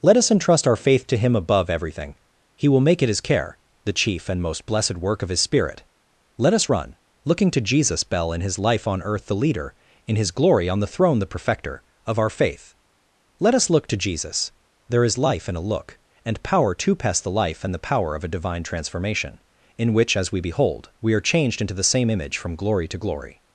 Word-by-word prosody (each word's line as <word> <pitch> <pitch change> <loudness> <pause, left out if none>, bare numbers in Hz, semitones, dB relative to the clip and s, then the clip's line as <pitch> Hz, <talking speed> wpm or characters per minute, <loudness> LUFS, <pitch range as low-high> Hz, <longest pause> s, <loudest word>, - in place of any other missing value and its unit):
Let 200 +8 +8
us 240 -2 +5
entrust 170 -6 +5
our 120 -3 +5
faith 130 +3 +3
to 130 - +1
Him 125 0 +3
above 95 -2 +2
everything; 85 -2 -5 0.4
He 145 - +1
will 135 -2 +6
make 160 +2 +4
it 130 - +3
His 105 - 0
care, - - -1 0.3
the - - -2
chief - - -1
and 90 -1 -2
most 80 -2 -5
blessed 110 -3 0
work 100 +4 -3
of 100 - -4
His 90 -3 +1
Spirit. - - 0 0.5
Let - - +4
us - - +3
run, - - -1 0.3
looking 180 +4 +3
to 140 - +1
Jesus; 120 - +2
bell 85 -2 -2
in 85 +1 -5
His 95 0 -3
life 110 +1 +1
on 95 -2 -2
earth 105 -1 -5
the 105 - -3
Leader, 100 - -2 0.3
in 110 - -1
His 105 -4 +1
glory 85 +1 +3
on 95 - -1
the 105 - 0
throne 170 - +2
the 100 - -1
Perfecter, - - -5 0.2
of 115 0 -2
our 110 0 +2
faith. - - -3 0.6
Let 225 +8 +5
us 205 -8 +3
look 155 -3 +3
to 110 - -2
Jesus. 90 -5 -2 0.4
There 120 0 +3
is 115 -4 +2
life - - 0
in - - -5
a - - -6
look, 105 +5 -6 0.3
and - - -5
power - - +2
to - - +1
pass; - - 0
the - - -6
life 95 -6 -2
and 95 -1 -4
the 85 - -7
power 75 - -1
of 75 - -8
a - - -4
divine 85 0 -5
transformation, 85 +5 -5 0.4
in 115 -1 +1
which, 115 0 +4
as 95 -3 -2
we 95 - -2
behold, 85 -2 -2
we 110 0 +1
are 105 - +1
changed 150 -11 +2
into 105 0 -4
the 95 0 -6
same 120 +4 +4
image 80 -11 -3
from 85 - -7
glory 100 0 -1
to - - -8
glory. - - -8
105 Hz, 225 wpm, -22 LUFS, 90-125 Hz, 0.6 s, Let